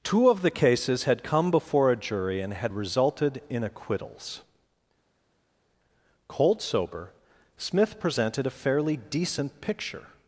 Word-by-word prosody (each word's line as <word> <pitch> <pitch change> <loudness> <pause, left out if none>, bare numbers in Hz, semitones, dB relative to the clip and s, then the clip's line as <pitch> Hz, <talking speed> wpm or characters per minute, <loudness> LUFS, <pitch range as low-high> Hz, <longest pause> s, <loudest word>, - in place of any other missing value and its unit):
Two 230 +5 +6
of 225 -6 +3
the 170 -2 +3
cases 125 0 +3
had - - +1
come 160 +4 +2
before 150 -5 +4
a 120 - +1
jury 95 -3 -3
and 95 +1 -6
had 110 +1 -5
resulted 130 - 0
in 120 -3 -4
acquittals. 105 - -7 1.9
Cold - - +2
sober, - - -3 0.5
Smith 210 +3 0
presented 135 - -1
a - - -2
fairly 145 +4 0
decent 145 -2 -4
picture. 215 -1 -6
140 Hz, 130 wpm, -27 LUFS, 120-160 Hz, 1.9 s, Two